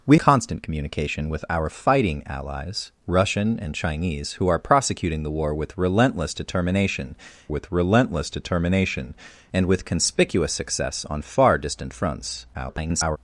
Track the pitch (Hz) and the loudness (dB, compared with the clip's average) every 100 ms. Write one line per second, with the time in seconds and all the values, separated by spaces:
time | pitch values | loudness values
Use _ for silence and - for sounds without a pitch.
0 | - 151 - 139 - - - 78 73 - | 6 6 8 4 2 -8 -4 -4 -4 -4
1 | 73 - 76 78 - 85 78 - - 139 | -4 -4 -4 -4 -2 -2 -2 0 2 4
2 | 104 73 - 69 69 69 78 101 - _ | 2 -2 -6 -10 -8 -8 -8 -10 -12 _
3 | - 90 98 101 104 113 76 73 87 76 | 0 2 4 2 0 0 -4 -4 -4 -2
4 | 90 73 71 - 90 82 - 139 - 92 | -2 -2 -6 -2 2 2 4 2 4 -2
5 | 87 78 76 78 76 76 76 - 90 98 | -2 -2 -2 -2 -2 -2 -4 0 2 4
6 | 127 - 73 - - 92 90 98 98 - | 4 2 -6 -6 -4 -2 0 0 0 -2
7 | 67 78 - - - 73 - 87 90 113 | -8 -14 -20 -20 -8 -8 -2 0 4 4
8 | 131 80 - - - 90 85 95 90 - | 4 -2 -4 -8 -2 0 2 2 2 -2
9 | 65 - - - _ 92 90 92 - 85 | -8 -12 -20 -20 _ 0 2 2 0 -2
10 | - - 180 98 76 - - - 69 - | 0 0 2 2 0 -4 -6 -4 -4 -6
11 | - 76 - - 127 78 71 - 65 - | -6 -8 -4 4 4 4 -2 -8 -10 -4
12 | 92 62 - - - - 65 - 80 82 | -4 -4 -10 -12 -12 -10 -8 -6 -4 0
13 | 80 76 | 0 -2